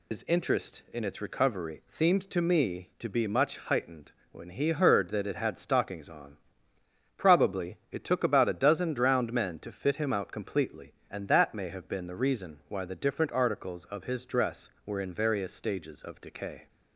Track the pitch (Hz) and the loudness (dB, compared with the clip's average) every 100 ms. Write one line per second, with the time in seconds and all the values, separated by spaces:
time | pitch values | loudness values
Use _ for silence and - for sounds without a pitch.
0 | _ 104 - 175 - 110 - - _ 120 | _ -10 0 0 2 0 -2 -12 _ -6
1 | 107 - 104 - 135 101 82 78 _ - | -4 -4 -8 0 0 2 -6 -8 _ 0
2 | 160 190 - 175 170 175 110 87 90 _ | 2 2 0 -2 2 2 2 -2 -10 _
3 | 110 120 107 113 139 - - 135 - 80 | -4 -2 0 2 0 -2 -2 -2 -2 -16
4 | 71 _ _ 98 90 95 156 151 180 113 | -18 _ _ -14 -12 -4 -2 4 6 6
5 | 85 104 101 92 113 92 - 131 113 85 | 4 -2 -2 -2 -4 -4 0 0 0 -8
6 | 78 78 71 73 _ _ _ _ _ _ | -10 -16 -16 -20 _ _ _ _ _ _
7 | _ - 196 170 120 92 87 104 _ 117 | _ 2 6 8 6 2 -6 -8 _ -10
8 | - 180 156 139 113 90 139 160 170 131 | -2 0 4 4 4 4 4 4 0 2
9 | 127 131 117 120 98 80 117 - 139 139 | 2 2 2 0 -2 -4 -12 -2 -2 0
10 | 147 107 95 107 98 147 135 76 71 _ | -2 -2 -2 -8 -2 0 0 -4 -16 _
11 | _ 101 101 156 180 107 92 92 - 98 | _ -8 2 2 2 -2 -6 -6 -4 -4
12 | 87 92 135 120 90 76 _ 101 92 92 | -4 0 0 0 -6 -14 _ -6 -4 -2
13 | 139 - 156 123 123 104 95 87 - 101 | -4 0 -2 2 0 0 -6 -8 -8 -8
14 | 104 123 - 127 101 - - _ - 101 | -6 -6 -2 0 0 -4 -16 _ -6 -4
15 | 95 87 110 107 92 - 113 95 80 73 | -4 -2 0 0 -2 -4 -4 -4 -6 -12
16 | 90 82 82 - 92 71 - _ _ | -12 -12 -14 -8 -8 -8 -18 _ _